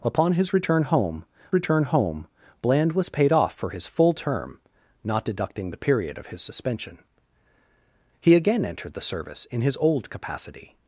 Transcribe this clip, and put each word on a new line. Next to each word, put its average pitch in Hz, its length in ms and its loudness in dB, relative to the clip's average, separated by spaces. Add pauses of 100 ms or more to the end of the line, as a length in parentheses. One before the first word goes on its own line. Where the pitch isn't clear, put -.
Upon 160 300 2
his 185 200 0
return 165 300 2
home 95 420 0 (280)
return 160 320 2
home, 90 440 0 (340)
Bland 151 320 2
was 185 160 -2
paid 143 220 2
off 131 220 2
for - 160 -6
his 92 160 -4
full 165 280 4
term, 80 460 -6 (440)
not 107 220 -2
deducting 101 440 -4
the 78 60 -10
period 104 420 0
of - 100 -14
his - 140 -8
suspension. - 560 -4 (1200)
He 170 160 8
again 180 280 2
entered 87 300 -8
the 98 80 -8
service 78 440 -4
in 120 140 -6
his 139 160 0
old 156 320 0
capacity. - 680 -10 (120)